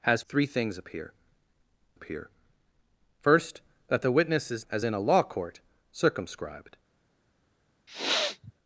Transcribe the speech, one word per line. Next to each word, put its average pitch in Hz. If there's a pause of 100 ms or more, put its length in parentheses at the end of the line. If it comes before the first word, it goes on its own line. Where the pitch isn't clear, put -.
As 117
three 143
things 113
appear 80 (800)
appear: - (920)
first, 160 (260)
that 123
the 127
witness 160
is 113
as 107
in 113
a 101
law 147
court, 85 (320)
circumscribed. - (1900)